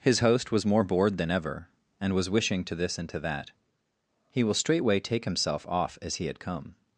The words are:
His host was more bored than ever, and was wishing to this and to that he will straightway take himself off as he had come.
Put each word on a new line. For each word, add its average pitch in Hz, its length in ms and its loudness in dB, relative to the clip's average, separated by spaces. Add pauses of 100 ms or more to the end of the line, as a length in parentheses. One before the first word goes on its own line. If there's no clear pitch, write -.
His 127 180 4
host 120 320 4
was 107 140 2
more 104 180 4
bored 95 340 2
than 82 140 0
ever, 80 380 -4 (320)
and 98 120 0
was 92 160 2
wishing 95 360 0
to - 100 -6
this 87 220 -2
and 87 120 -8
to 85 100 -8
that 73 320 -6 (800)
he 127 120 0
will 107 120 2
straightway 120 460 2
take 117 240 -4
himself 82 420 -4
off 87 340 -2
as - 160 -8
he 87 100 -6
had 69 120 -6
come. 82 360 -10 (220)